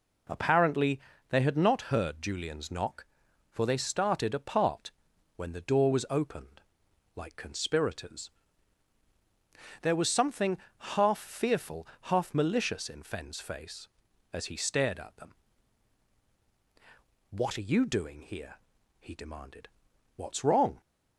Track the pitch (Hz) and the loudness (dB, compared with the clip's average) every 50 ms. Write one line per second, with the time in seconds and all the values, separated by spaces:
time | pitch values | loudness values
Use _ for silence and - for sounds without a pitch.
0 | _ _ _ _ _ - - - - - 156 170 170 156 143 143 143 139 135 131 | _ _ _ _ _ -10 -6 -2 4 6 6 8 6 6 4 2 2 2 2 -2
1 | - - - _ _ _ - 131 131 147 139 151 170 208 262 240 - - 139 120 | -8 -20 -20 _ _ _ 2 4 4 4 4 6 4 4 4 2 0 0 2 2
2 | 95 78 73 78 78 101 98 90 87 80 76 76 73 - 90 87 92 - - - | 2 0 -4 -6 -4 -4 -4 -4 -4 -6 -8 -8 -8 -6 -2 -2 -2 -2 -4 -10
3 | - _ _ _ _ _ _ _ _ _ _ - 113 117 127 131 - - - - | -20 _ _ _ _ _ _ _ _ _ _ 0 0 2 2 0 -2 -2 0 0
4 | 190 208 190 - - 110 104 139 _ - - 214 202 110 76 - _ - _ _ | 2 2 2 2 0 -2 -2 -4 _ 0 2 4 4 4 2 -2 _ -20 _ _
5 | _ _ _ _ _ _ _ - 87 87 85 87 87 - 135 139 139 135 135 131 | _ _ _ _ _ _ _ -8 -6 -6 -6 -8 0 2 4 6 6 6 4 2
6 | - - 139 147 151 - - 147 67 - - - _ _ _ _ _ _ _ _ | 0 0 -2 -2 -2 -2 -6 -14 -14 -14 -20 -20 _ _ _ _ _ _ _ _
7 | _ _ _ 90 90 82 _ - - 73 71 - - - - 160 156 113 - - | _ _ _ -12 -12 -12 _ -14 -14 -10 -6 -6 -2 0 2 2 2 0 -2 -6
8 | - - - - - - _ _ _ _ _ _ _ _ _ _ _ _ _ _ | -16 -16 -14 -16 -16 -16 _ _ _ _ _ _ _ _ _ _ _ _ _ _
9 | _ _ _ _ _ _ _ _ _ _ _ - - - - - - 165 170 165 | _ _ _ _ _ _ _ _ _ _ _ -20 -20 -20 -20 -4 0 0 2 2
10 | 170 - - - 254 294 - - 202 190 185 - - - _ _ - - - 208 | 2 2 4 4 2 2 2 0 0 0 0 -2 -6 -20 _ _ -12 -4 2 4
11 | 202 208 208 - - - - - - 240 233 180 - - - 82 80 - - _ | 4 4 4 0 -6 -16 -4 -2 0 2 2 0 -2 -8 -12 -12 -12 -14 -20 _
12 | - - 180 185 170 - - 151 151 160 208 247 - - - - - - 76 73 | -2 2 2 2 2 2 0 2 2 4 2 2 0 0 -4 -4 -8 -10 -10 -12
13 | 73 - - 87 78 73 76 - - - 80 69 76 - - - - _ _ _ | -10 -8 -8 -8 -8 -10 -12 -12 -8 -8 -10 -10 -10 -14 -14 -14 -16 _ _ _
14 | _ _ _ _ _ _ - 87 - - 85 - - - - 139 139 120 92 - | _ _ _ _ _ _ -8 -8 -6 -6 -8 -6 -6 -2 0 0 0 0 -2 -6
15 | - - _ - - - - _ _ _ _ _ _ _ _ _ _ _ _ _ | -12 -16 _ -18 -20 -20 -20 _ _ _ _ _ _ _ _ _ _ _ _ _
16 | _ _ _ _ _ _ _ _ _ _ _ _ _ _ _ _ - - - _ | _ _ _ _ _ _ _ _ _ _ _ _ _ _ _ _ -20 -20 -20 _
17 | _ _ _ _ _ _ 101 98 120 123 - 117 101 98 156 233 262 226 - 104 | _ _ _ _ _ _ -4 -4 -2 -2 -2 -6 -2 0 2 2 2 2 0 -2
18 | 82 73 73 73 - - 104 80 71 65 - _ _ _ _ _ _ _ _ _ | -2 -2 -12 -16 -12 -12 -10 -10 -10 -14 -18 _ _ _ _ _ _ _ _ _
19 | _ - 82 - - 78 78 73 71 67 - - - - _ _ _ _ _ _ | _ -14 -14 -12 -12 -12 -12 -12 -14 -16 -18 -20 -20 -20 _ _ _ _ _ _
20 | _ _ _ - - - - - - 139 175 254 269 - 69 - _ _ _ _ | _ _ _ -12 -12 -8 -8 0 2 4 4 4 4 2 -2 -8 _ _ _ _
21 | _ _ _ | _ _ _